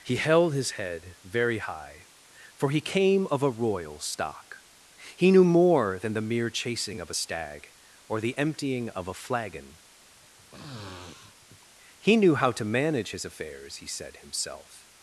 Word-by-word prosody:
'He 125 - -2
held 160 +5 +4
his 135 -5 -1
head 85 0 -9
very 120 +3 -1
high, - - -11 0.5
for 145 - -1
he 155 +2 0
came 195 +2 +3
of 145 -1 -1
a 140 - +3
royal 100 - -4
stock! - - -7 0.5
He 180 +2 +6
knew 190 -1 +10
more 170 - +5
than 110 +1 -5
the 110 - -2
mere 115 +1 -2
chasing 115 0 -4
of - - -11
a - - -6
stag, 75 0 -5 0.3
or 110 0 -4
the 120 +4 -3
emptying 140 -6 -3
of 95 -2 -9
a 95 - -7
flagon; 95 - -7 2.2
he 205 +3 +5
knew 190 -8 +6
how 130 -1 +3
to 110 -2 -5
manage 145 +5 0
his - - -7
affairs, 455 -2 -12
he - - -16
said - - -9
himself. - - -8
125 Hz, 155 wpm, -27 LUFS, 110-160 Hz, 2.2 s, knew